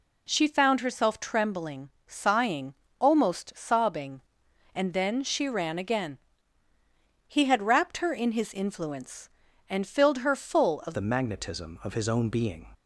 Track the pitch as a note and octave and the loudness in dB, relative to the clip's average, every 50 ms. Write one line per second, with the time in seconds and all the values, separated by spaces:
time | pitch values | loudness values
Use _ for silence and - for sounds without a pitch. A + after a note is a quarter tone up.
0 | _ _ _ _ _ - - - D4+ D4 - D4+ C#4 C4 C4+ B3+ B3 B3+ - - | _ _ _ _ _ -6 0 0 0 2 4 4 4 4 4 2 0 -4 -2 0
1 | A#3+ A3 G#3+ - - - - A3+ G#3+ G#3+ G3 F3+ E3 D#3 C#3+ C3+ C#3 C#3+ _ _ | 0 0 0 -2 -10 -4 -2 -2 0 0 -4 -6 -8 -8 -10 -12 -14 -16 _ _
2 | _ _ - - - G#3 G3+ A3+ B3+ A3+ E3 C#3+ C3 C3+ - _ _ _ _ _ | _ _ -18 0 0 2 2 4 2 0 -2 -6 -8 -10 -12 _ _ _ _ _
3 | B3+ C#4 D#4+ D#4 B3+ F#3 E3+ - - - - - - - A#3 A3+ A#3 G#3+ D#3+ D#3 | 4 6 6 6 4 4 2 -2 -10 -16 -18 -16 -2 0 2 2 2 2 0 -2
4 | C#3 C#3 C3+ C3 _ _ _ _ _ _ _ _ _ _ _ - F#3+ F#3 D#3+ F#3 | -10 -10 -12 -16 _ _ _ _ _ _ _ _ _ _ _ -2 -2 0 0 0
5 | F#3 G3+ A3 C4 C4+ - - - C#4+ C#4 B3 G3+ E3+ D#3+ D#3+ F3 F#3+ - A#3 G#3+ | 0 0 0 -2 -2 -2 -2 -2 -2 -2 -2 -2 -2 -2 -4 -6 -2 -2 -2 -2
6 | F#3 D3+ C#3 - _ _ _ _ _ _ _ _ _ _ _ _ _ _ _ _ | -2 -6 -8 -12 _ _ _ _ _ _ _ _ _ _ _ _ _ _ _ _
7 | _ _ _ _ _ _ - D4 C#4+ C4 C4+ A3 G3+ G#3+ A#3+ C#4+ F4+ - - - | _ _ _ _ _ _ 0 2 4 4 4 2 4 4 4 4 4 0 -4 -4
8 | F4 E4+ C4 G#3 A#3 A#3+ G#3+ A#3 A3 - - G3 F#3+ G3+ - - E3 D3+ C#3+ C3+ | -2 -2 -2 0 -2 0 0 0 -4 -4 -4 -4 -4 -4 -4 -4 -6 -6 -6 -8
9 | B2 - - - - _ _ _ _ _ _ _ _ _ F#3+ G3 G3 - - C#4+ | -10 -12 -14 -16 -18 _ _ _ _ _ _ _ _ _ -4 -4 -4 -2 4 6
10 | C#4+ D4 C#4+ B3+ A#3 C#4+ C#4 C4 - - - E4 C4 F3+ D3+ - - - D#3+ G#2 | 6 6 4 2 0 0 -2 -2 -6 0 2 4 4 4 2 0 -6 -6 -4 -2
11 | G2 G#2+ A#2+ C3 C3 A2+ G2 - - - E2+ D#2+ E2+ D#2+ E2+ - - G#2+ - A#2 | 0 0 0 0 0 -2 -4 -6 -6 -8 -6 -8 -8 -10 -12 -8 -8 -6 -4 -2
12 | G#2 A2 A2+ A#2+ A#2 A2 G#2 A#2 A#2 G#2+ E2 D#2 - - - _ _ | -2 0 2 2 0 0 0 0 -2 -2 -4 -8 -16 -20 -20 _ _